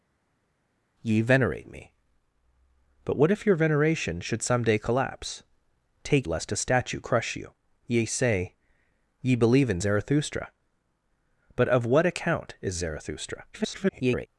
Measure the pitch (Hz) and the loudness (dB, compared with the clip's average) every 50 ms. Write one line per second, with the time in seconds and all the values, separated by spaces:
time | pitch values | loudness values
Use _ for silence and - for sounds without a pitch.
0 | _ _ _ _ _ _ _ _ _ _ _ _ _ _ _ _ _ _ _ _ | _ _ _ _ _ _ _ _ _ _ _ _ _ _ _ _ _ _ _ _
1 | - 117 110 110 113 120 127 135 127 90 64 57 - - - 65 - - _ _ | -2 0 2 2 4 4 4 4 4 0 -2 -6 -12 -14 -16 -18 -18 -18 _ _
2 | _ _ _ _ _ _ _ _ _ _ _ _ _ _ _ _ _ _ _ _ | _ _ _ _ _ _ _ _ _ _ _ _ _ _ _ _ _ _ _ _
3 | _ - - 104 143 170 208 - - 214 190 151 160 160 156 143 151 160 165 - | _ -4 2 2 2 2 2 0 2 2 2 4 2 2 2 2 2 2 0 0
4 | - - 82 85 - - 117 110 - - 123 123 117 113 107 107 - - 117 127 | -2 -6 -6 -6 -4 -6 -6 -4 0 0 0 2 4 2 2 2 0 -2 0 0
5 | 127 - - _ - - - - _ _ _ _ _ _ _ _ _ _ _ _ | -2 -4 -6 _ -12 -12 -12 -14 _ _ _ _ _ _ _ _ _ _ _ _
6 | _ - 151 143 123 82 80 78 - - 104 - - - 127 127 - - - - | _ 0 0 2 2 0 -4 -4 -4 -4 -6 -6 0 2 0 0 0 -2 -8 -10
7 | - - 127 113 - - - 113 - - _ _ _ _ _ _ _ - 117 117 | -2 0 0 0 0 -2 -8 -10 -10 -12 _ _ _ _ _ _ _ 0 0 0
8 | 113 - - - 135 123 107 92 90 - _ _ _ _ _ _ _ _ _ _ | 0 0 -2 0 2 2 2 0 -2 -4 _ _ _ _ _ _ _ _ _ _
9 | _ _ _ _ - 127 127 117 117 113 123 139 139 120 95 85 92 101 104 104 | _ _ _ _ 0 0 4 4 4 6 6 4 4 2 0 0 0 0 0 0
10 | - - 139 151 147 - - - - - _ _ _ _ _ _ _ _ _ _ | 0 0 0 0 0 -2 -8 -8 -8 -10 _ _ _ _ _ _ _ _ _ _
11 | _ _ _ _ _ _ _ _ _ _ - - 123 - - 123 117 113 127 156 | _ _ _ _ _ _ _ _ _ _ -2 -2 2 2 2 2 2 4 4 4
12 | 175 180 - - - 180 160 101 - - - _ - 98 90 85 87 80 76 76 | 4 2 -2 -2 -2 -2 -2 -2 -6 -12 -18 _ -8 -6 -6 -4 -6 -6 -6 -8
13 | - - 76 71 - - - - - _ - - 220 - - - - 190 - - | -10 -10 -10 -10 -10 -12 -12 -14 -14 _ -8 -8 -8 -8 -6 -4 -4 -4 -2 0
14 | 131 123 123 73 58 _ _ | -2 0 0 -2 -6 _ _